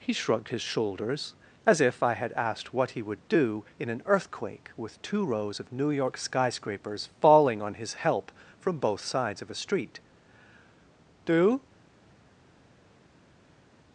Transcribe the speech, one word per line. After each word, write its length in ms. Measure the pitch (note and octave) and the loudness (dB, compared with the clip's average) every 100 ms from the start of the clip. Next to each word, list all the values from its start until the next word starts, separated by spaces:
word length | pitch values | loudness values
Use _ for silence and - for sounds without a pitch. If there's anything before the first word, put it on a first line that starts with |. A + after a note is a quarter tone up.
He 100 | - | -4
shrugged 340 | A3+ - A2+ A2 | -4 0 -2 -2
his 160 | A#2 | -8
shoulders, 720 | - C3+ G#2+ F#2 A2 D3 - - - - | -4 -2 -2 -4 -6 -6 -10 -16 -20 -2
as 160 | - - | 2 4
if 220 | B2+ - | 4 2
I 140 | B2+ | -2
had 180 | G#2 A2+ | 0 -4
asked 400 | - A#2 G#2 - | -4 -4 -4 -6
what 180 | B2 B2+ | -2 -2
he 120 | C3 | -4
would 180 | G#2 G#2 _ | -8 -8 _
do 360 | E3 A#2 G#2+ - - | 2 2 -2 -10 -10
in 100 | C#3+ | -8
an 120 | C3 - | -6 2
earthquake 640 | G3 - - G2+ - - - | 2 2 -10 -10 -10 -18 -12
with 260 | A2 - | -12 -12
two 220 | - G#3 | -6 -2
rows 340 | F3+ A2 G#2 G2+ | 0 -2 -2 -8
of 140 | G#2+ | -10
New 180 | B2 D3 | -4 -2
York 260 | C#3+ C3 - | 0 -2 -4
skyscrapers 920 | - C3 B2+ - - G2+ G#2+ G#2 - _ | -4 0 0 -2 -8 -8 -8 -10 -12 _
falling 400 | D#3 D3+ C#3+ G#2+ | 8 10 8 0
on 140 | G#2 | -6
his 200 | F#2+ A2 | -8 -10
help 360 | - E3 A2 - - - - | -2 0 0 -4 -20 -20 -6
from 180 | G3 D#3+ | -4 -2
both 220 | A#2+ G2 | -2 -2
sides 420 | - C#3 A#2 G2+ | -4 -4 -4 -6
of 80 | G2+ | -10
a 40 | |
street. 440 | G2+ - F#3+ G2+ - _ _ _ - - - - _ _ _ _ _ | -10 -4 -4 -4 -14 _ _ _ -20 -20 -20 -20 _ _ _ _ _
"Do?" 380 | - E3 F#3+ C4 _ _ _ _ - - _ _ _ _ _ _ _ _ _ _ _ _ _ _ _ _ _ | 2 4 4 2 _ _ _ _ -20 -20 _ _ _ _ _ _ _ _ _ _ _ _ _ _ _ _ _